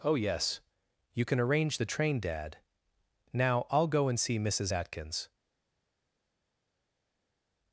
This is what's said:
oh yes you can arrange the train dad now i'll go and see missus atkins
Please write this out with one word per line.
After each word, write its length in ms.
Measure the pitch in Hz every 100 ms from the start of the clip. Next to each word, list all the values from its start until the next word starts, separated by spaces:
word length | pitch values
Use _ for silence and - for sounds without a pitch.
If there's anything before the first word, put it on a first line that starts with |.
oh 120 | 147
yes 460 | 151 104 82 - - _ _ _ _ _
you 120 | 120
can 140 | 120 127
arrange 420 | 120 147 156 -
the 80 | 113
train 340 | - 156 135
dad 380 | 92 78 78 - _ _ _ _ _ _ _
now 320 | 120 127 123 -
i'll 180 | 139 165
go 200 | 147 139
and 100 | 120
see 180 | - 113
missus 340 | 107 - 95
atkins 600 | 92 82 85 80 - - _ _ _ _ _ _ _ _ _ _ _ _ _ _ _ _ _ _ _ _ _ _ _ _